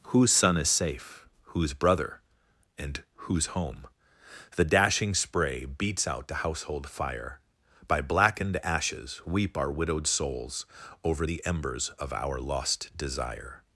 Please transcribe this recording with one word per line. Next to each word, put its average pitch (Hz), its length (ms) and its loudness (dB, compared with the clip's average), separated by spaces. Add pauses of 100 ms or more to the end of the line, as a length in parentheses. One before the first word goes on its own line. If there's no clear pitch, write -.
Whose 127 280 6
son 90 260 6
is 78 120 2
safe? - 600 -2 (260)
whose 80 200 0
brother, 87 480 2 (560)
and 71 260 -6 (120)
whose - 320 0
home? 78 400 -6 (680)
The 87 100 6
dashing 98 500 4
spray 65 500 0
beats 92 420 -2
out 69 200 -6
the 71 80 -6
household 76 520 -4
fire; 64 540 -6 (460)
By 76 140 2
blackened 95 560 2
ashes - 680 -4
weep 92 320 0
our 71 140 0
widowed 78 360 -2
souls 62 580 -4 (380)
Over 80 220 0
the 82 220 -4
embers 71 540 -2
of 67 140 -6
our 64 280 -4
lost - 560 -4
desire. 64 680 -6 (140)